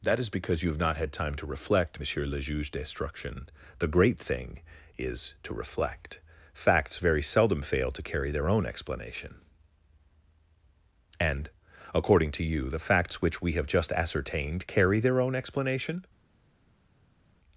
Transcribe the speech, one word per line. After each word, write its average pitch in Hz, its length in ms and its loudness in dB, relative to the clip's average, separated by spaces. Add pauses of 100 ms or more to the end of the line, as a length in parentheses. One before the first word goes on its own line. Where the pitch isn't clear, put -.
"That 107 180 2
is 120 100 -2
because 90 340 0
you 87 60 2
have 76 100 -2
not 80 180 2
had 78 160 -2
time 73 220 -2
to 71 100 -8
reflect, 80 560 0
Monsieur 73 260 -2
le 71 140 -2
Juge 73 320 -4
d'Instruction. - 760 -8 (300)
The 82 100 0
great 90 300 4
thing 62 420 -6 (360)
is 62 460 -4
to - 100 -10
reflect. - 680 -6 (320)
Facts - 460 2
very 78 240 2
seldom 95 400 4
fail 65 280 0
to - 120 -10
carry 71 280 -4
their 73 180 0
own 101 160 4
explanation!" - 760 -8 (1800)
"And, 73 300 -2 (440)
according 82 400 6
to 85 120 -2
you, 76 240 -2
the 80 100 -4
facts - 420 2
which 85 200 0
we 87 120 0
have 82 140 0
just 85 240 2
ascertained 78 760 -2
carry 101 340 4
their 127 200 4
own 131 140 0
explanation?" 131 720 -4 (1500)